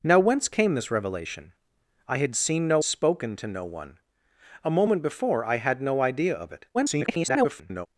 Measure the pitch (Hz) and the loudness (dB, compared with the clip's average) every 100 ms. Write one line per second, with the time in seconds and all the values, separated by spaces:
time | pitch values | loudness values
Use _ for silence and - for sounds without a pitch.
0 | 156 180 196 277 - - 214 135 - 113 | 6 6 6 2 0 0 2 0 0 -2
1 | 98 92 82 - 76 _ _ _ _ _ | -2 -6 -8 -12 -14 _ _ _ _ _
2 | - 131 139 120 - 160 165 156 151 - | -6 -2 -2 -2 -2 0 2 2 2 2
3 | 156 170 117 101 113 95 90 82 73 - | 2 2 -4 -6 -8 -8 -8 -10 -12 -18
4 | _ _ _ _ - - 160 165 214 190 | _ _ _ _ -20 -8 0 2 4 2
5 | 147 - 254 123 113 117 131 131 135 135 | -2 -4 -2 0 0 0 0 0 -2 0
6 | 131 131 180 117 85 - - 240 277 147 | 0 0 -2 -2 -8 -14 -6 -2 0 0
7 | - 170 165 277 233 - - 90 87 | 0 -2 0 2 2 0 -10 -8 -8